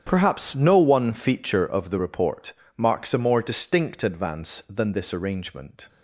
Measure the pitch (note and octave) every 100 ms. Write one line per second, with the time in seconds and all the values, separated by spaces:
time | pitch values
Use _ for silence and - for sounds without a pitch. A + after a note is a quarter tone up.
0 | - F#3 G3 - - C3+ D3+ G3 D3+ C3+
1 | A#2 A2 - B2+ - G2+ F2 G2 F2+ F#2
2 | F2+ - F2 - - - _ - A#2 -
3 | - C3 A#2+ A#2+ A2+ A2+ - F3 D#3+ -
4 | G#2+ E2+ F2+ D#2 E2 - - G2+ G#2+ G2
5 | - F#2 F#2+ F#2+ F2 - C#2+ - - _